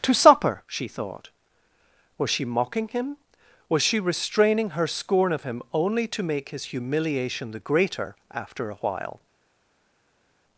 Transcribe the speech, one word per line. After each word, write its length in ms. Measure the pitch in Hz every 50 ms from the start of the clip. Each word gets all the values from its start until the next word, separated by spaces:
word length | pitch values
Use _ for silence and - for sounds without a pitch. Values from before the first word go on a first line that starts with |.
| -
"To 100 | - 247
supper!" 500 | - - 320 285 - - 139 98 - _
she 200 | - - - -
thought. 420 | 110 - - 110 98 98 - - - _ _ _ _ _ _ _ _ _ _ _ _ _ _ _ _ _
Was 120 | - 147 120
she 160 | - - 143
mocking 420 | 120 120 120 123 - - 226 220
him? 300 | 208 - 240 247 277 285 _ _ _ _ _ _ _ _ _ _ _
Was 140 | 165 147
she 160 | - - 226 220
restraining 720 | 185 175 165 - - - - - 208 214 220 220 226 196
her 160 | 143 160 165
scorn 460 | 151 - - - - 196 185 190 185
of 120 | 160 143
him 200 | - 139 117 123 - _
only 340 | - 160 165 196 220 233 233 220
to 140 | - -
make 280 | 190 160 151 143 139 -
his 140 | - 131 -
humiliation 880 | - - 131 120 127 143 156 160 160 147 131 127 123 - - 139 113
the 100 | 107 110
greater 560 | - - 143 160 196 180 - - 101 82 - _ _ _
after 380 | - 123 - - - - 120 107
a 60 | 104
while? 440 | - - 104 95 87 - - - - _ _ _ _ _ _ _ _ _ _ _ _ _ _ _ _ _ _ _ _ _ _ _ _ _ _ _